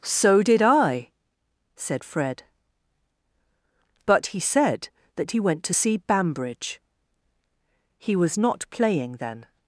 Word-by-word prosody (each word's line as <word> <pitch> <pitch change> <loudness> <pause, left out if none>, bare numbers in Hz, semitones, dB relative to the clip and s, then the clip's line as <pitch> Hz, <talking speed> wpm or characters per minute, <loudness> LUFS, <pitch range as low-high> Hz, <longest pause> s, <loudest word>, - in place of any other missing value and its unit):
"So 200 -2 +4
did 225 0 +4
I," 220 - +3 0.6
said - - -6
Fred. 135 -4 -5 1.6
"But - - +4
he 195 - -8
said 280 - +1 0.3
that - - -5
he 230 - 0
went 175 -7 -1
to 180 - -3
see 220 +5 +2
Bambridge." 165 - -3 1.2
"He 215 -3 -3
was 175 +2 0
not 240 +2 0
playing, 155 - -2
then?" 115 -1 -11
190 Hz, 120 wpm, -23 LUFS, 135-220 Hz, 1.6 s, So